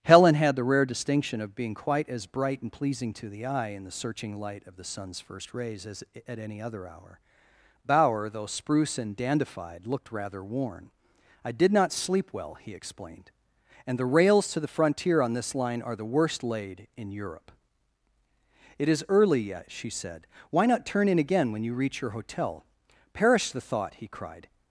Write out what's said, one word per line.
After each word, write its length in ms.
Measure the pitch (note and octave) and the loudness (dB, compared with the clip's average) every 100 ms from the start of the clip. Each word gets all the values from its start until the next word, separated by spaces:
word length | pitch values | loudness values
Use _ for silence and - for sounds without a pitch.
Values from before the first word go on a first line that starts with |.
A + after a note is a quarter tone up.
Helen 300 | - E3+ F3+ | 10 10 10
had 220 | D3+ D3+ | 6 4
the 80 | C3+ | 2
rare 220 | B2 C#3 | 2 4
distinction 560 | C3+ A#2+ - C#3+ - A2+ | 2 0 0 0 0 -6
of 140 | G#2+ | -6
being 200 | G2+ A#2 | -6 -6
quite 340 | G#2 - D3 D3+ | -6 -2 -2 -2
as 160 | B2 | -8
bright 360 | F#2+ C3 C3+ C3+ | -8 -4 -2 -4
and 80 | A#2 | -8
pleasing 420 | - C#3+ C3 A#2+ | -4 -4 -2 -6
to 160 | G2+ G#2+ | -8 -12
the 160 | G2+ | -10
eye 240 | B2 C#3 A2 | -6 -4 -4
in 140 | G2+ | -8
the 80 | F#2+ | -12
searching 480 | - A#2 A2 G#2+ G#2 | -8 -8 -8 -8 -8
light 260 | G#2 G2+ | -10 -10
of 100 | - | -16
the 80 | F#2+ | -16
sun's 360 | F2+ - F#2+ F2 | -12 -10 -10 -12
first 340 | - F#2+ - | -14 -16 -10
rays 320 | A#2+ A#2 G#2 | -8 -8 -8
as 180 | G#2 G2 - B2 - | -12 -14 -16 -18 -14
at 120 | A2+ | -12
any 200 | G#2+ G#2+ | -10 -10
other 260 | A2+ A2 F2+ | -10 -10 -12
hour. 320 | E2 F2+ F2 _ _ _ _ _ _ | -16 -20 -20 _ _ _ _ _ _
Bower, 420 | - D3 D3 G#2+ G#2+ | 2 4 4 2 -4
though 200 | A2 G#2 | -6 -8
spruce 500 | - - D3+ D3+ - | -8 0 2 2 -2
and 180 | A2 | -6
dandified, 680 | G2+ B2 D3+ - - E2+ E2+ | -4 0 0 0 -6 -12 -12
looked 260 | G2+ C3+ - | -6 -6 -6
rather 320 | A2 G2+ G2 | -8 -8 -10
worn. 460 | G2 B2 B2+ E2+ - _ _ _ _ _ | -8 -6 -6 -8 -18 _ _ _ _ _
"I 80 | B2 | -10
did 200 | A#2 F#3 | 2 4
not 200 | G#3 F3 | 6 2
sleep 420 | - - F#3+ - | -2 -2 -2 -2
well," 220 | G#2 D#2 | -10 -10
he 180 | - - | -12 -16
explained. 560 | F2+ - - F2 - - _ _ _ _ - | -14 -16 -14 -16 -16 -20 _ _ _ _ -16
"And 140 | - B2 | -6 -2
the 60 | |
rails 460 | B2+ D3+ F#3+ G#3 - | 4 6 8 6 4
to 60 | E3 | -4
the 80 | D3 | -4
frontier 540 | - D#3 D3 F3+ E3 | 2 2 2 2 2
on 120 | A#2+ | 2
this 200 | A#2+ - | 0 -4
line 280 | C#3 B2 A#2+ | -4 -2 -4
are 120 | A#2 | -6
the 100 | G#2+ | -8
worst 380 | A2 C3+ D#3+ - | -2 2 2 0
laid 440 | A#2+ A2 G2 F#2 G#2 - | -4 -4 -6 -12 -18 -12
in 140 | G2+ | -10
Europe." 400 | G2+ G2+ D#2+ - _ _ _ _ _ _ _ _ _ _ _ - - | -8 -8 -10 -18 _ _ _ _ _ _ _ _ _ _ _ -20 -4
"It 100 | D3 | 0
is 160 | D3+ - | 0 4
early 340 | G3 G#3 C3+ | 4 6 4
yet," 280 | G2+ F2+ - | 0 -8 -12
she 220 | - A2+ | -12 -10
said. 340 | - F#2 E2 _ - - | -8 -10 -12 _ -20 -2
"Why 160 | D#3+ | 2
not 200 | A3+ A#3+ | 4 2
turn 240 | - G3+ G3+ | 0 2 4
in 100 | E3+ | 4
again 320 | C#3+ F#3 B2+ | 2 2 2
when 120 | G#2+ | -2
you 120 | A2+ | -4
reach 260 | A#2+ C3+ - | -2 -4 -2
your 100 | B2+ | -8
hotel?" 540 | A2 - - B2 D#2 _ _ _ _ _ | -8 -10 -4 -4 -6 _ _ _ _ _
"Perish 380 | - A3 A#3 - | 2 6 6 2
the 100 | C3 | -8
thought!" 340 | - A2+ F#2 | -4 -4 -4
he 120 | - G#2+ | -8 -16
cried. 420 | - F2 E2 - _ _ | -12 -12 -14 -20 _ _